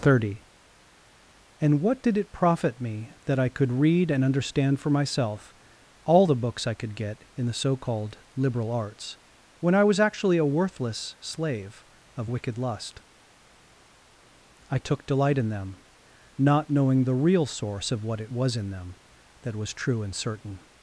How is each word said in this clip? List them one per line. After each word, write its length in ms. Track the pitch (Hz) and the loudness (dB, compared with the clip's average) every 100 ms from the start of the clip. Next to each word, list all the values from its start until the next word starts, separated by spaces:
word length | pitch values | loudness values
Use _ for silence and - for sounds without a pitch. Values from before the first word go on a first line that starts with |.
Thirty, 440 | 143 131 110 98 - _ _ _ _ _ _ - - - _ _ | 6 4 2 -6 -16 _ _ _ _ _ _ -20 -20 -20 _ _
And 200 | 151 147 | 2 4
what 220 | 190 262 | 2 0
did 160 | 240 208 | 0 0
it 140 | 196 | -4
profit 500 | - 175 170 165 120 | 0 2 2 -2 -2
me 300 | 120 107 113 - - | -8 -6 -10 -10 -2
that 100 | 135 | 0
I 120 | 127 | 0
could 220 | - 131 | 0 0
read 380 | 123 156 170 175 | 4 4 4 2
and 160 | 139 | 2
understand 540 | 131 135 - - 139 139 | 2 0 0 0 0 0
for 100 | 156 | 0
myself 640 | 143 143 - 113 107 - - - - - _ - | 0 0 -2 -2 -4 -14 -20 -20 -20 -20 _ 4
all 180 | 175 | 6
the 140 | 190 127 | 6 4
books 280 | 120 - | 0 -2
I 80 | 123 | -6
could 220 | 110 113 | -4 -8
get 300 | 104 104 107 - | -6 -8 -8 -14
in 120 | - 120 | -6 -4
the 60 | |
so 220 | - 139 | -2 -2
called 420 | 131 - 113 107 - - - | -2 -2 -4 -6 -12 -12 -2
"liberal 340 | 131 120 110 | 0 0 -2
arts," 460 | 120 104 104 - - _ _ _ _ | -4 -4 -10 -16 -16 _ _ _ _
when 160 | 170 | 2
I 80 | 196 | 4
was 160 | 208 196 | 4 4
actually 380 | 214 - 202 170 | 2 2 2 4
a 80 | |
worthless 720 | 151 147 185 - 120 107 - - | 4 2 0 -2 -6 -4 -10 -14
slave 640 | - - 156 113 95 - - - - | -14 -6 -4 -4 -8 -16 -20 -20 -16
of 160 | - 110 | -10 -6
wicked 300 | 123 - 110 | -4 -4 -4
lust? 420 | 127 104 - - _ _ _ _ _ - _ - _ _ _ _ - - _ _ - | -6 -6 -10 -16 _ _ _ _ _ -20 _ -20 _ _ _ _ -20 -20 _ _ -6
I 60 | 135 | -6
took 300 | - 143 - | -2 -4 0
delight 320 | 135 139 139 | 0 2 2
in 100 | 110 | 0
them, 300 | 104 95 95 - _ _ - - - | -4 -8 -12 -20 _ _ -20 -18 0
not 320 | 139 147 151 | 2 2 2
knowing 360 | 143 135 131 | 2 4 2
the 100 | 127 | 2
real 320 | 127 160 185 139 | 2 2 2 0
source 440 | - 104 101 - | -4 -8 -6 -6
of 140 | 117 | -6
what 160 | 110 110 | -4 -8
it 140 | 110 | -6
was 240 | 120 131 113 | -2 -2 -2
in 140 | 98 | -6
them 260 | 95 90 90 _ - _ - | -8 -12 -18 _ -20 _ -12
that 100 | 123 | -10
was 180 | 107 107 | -8 -8
true 300 | - - 117 | -6 -4 -2
and 140 | 101 - | -4 -6
certain. 420 | 120 107 104 95 - _ | -8 -8 -12 -14 -18 _